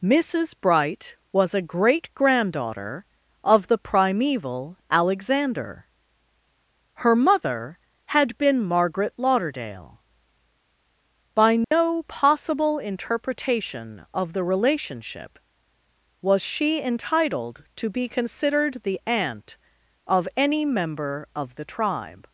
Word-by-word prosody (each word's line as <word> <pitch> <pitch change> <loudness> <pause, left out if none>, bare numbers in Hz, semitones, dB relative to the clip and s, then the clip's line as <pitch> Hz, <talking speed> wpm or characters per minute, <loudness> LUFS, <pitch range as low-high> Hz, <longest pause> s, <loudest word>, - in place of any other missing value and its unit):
Missus 330 - +2
Bright 165 -2 +1 0.2
was 190 -2 +2
a 200 - +1
great 215 - +2
granddaughter 175 - 0 0.4
of 215 -3 +5
the 235 - +4
primeval 190 - 0
Alexander. 195 - 0 1.1
Her 235 -1 +3
mother 180 - +2 0.3
had 290 -5 +2
been 280 -4 +3
Margaret 175 +2 0
Lauderdale. 140 - -2 1.3
By 220 +1 +6
no 330 +8 +2
possible 300 +1 +2
interpretation 200 - -4
of 185 -3 -4
the 190 - -2
relationship 190 - -2 0.8
was 195 0 +2
she 305 0 0
entitled 250 - -2
to 225 - -3
be 250 +3 -3
considered 285 +4 -1
the 190 -3 -3
aunt 180 - -3 0.5
of 185 -2 +2
any 290 +3 +2
member 155 - -3
of 135 -4 -7
the 150 - -10
tribe. - - -4
210 Hz, 100 wpm, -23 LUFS, 170-270 Hz, 1.3 s, By